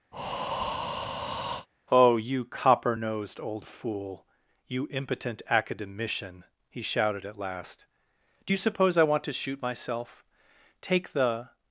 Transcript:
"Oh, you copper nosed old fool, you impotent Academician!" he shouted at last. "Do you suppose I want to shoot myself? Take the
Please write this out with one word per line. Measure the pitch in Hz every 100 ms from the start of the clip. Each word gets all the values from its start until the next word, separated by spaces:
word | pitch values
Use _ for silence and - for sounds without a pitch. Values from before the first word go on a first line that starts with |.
| _ - - - - - - - - - - - - - - - - _ _
"Oh, | 127 123 117
you | 113 131
copper | 117 - 135 120 123
nosed | 110 110 110 104 -
old | 123 107
fool, | - - 123 101 98 92 _ _ _ _ _
you | 127 143
impotent | 135 - 127 123 110 -
Academician!" | 117 - 107 101 98 113 - 98 90 - _ _
he | 123
shouted | 110 131 107 101
at | 98 107
last. | 98 92 90 - - _ _ _ _ _
"Do | -
you | 190
suppose | 220 190 190 170
I |
want | 156 147
to | 147
shoot | 131 - 135
myself? | 123 123 - 117 120 - _ _ _ _ _ _
Take | - 185 185
the | 143 123 113 123 _ _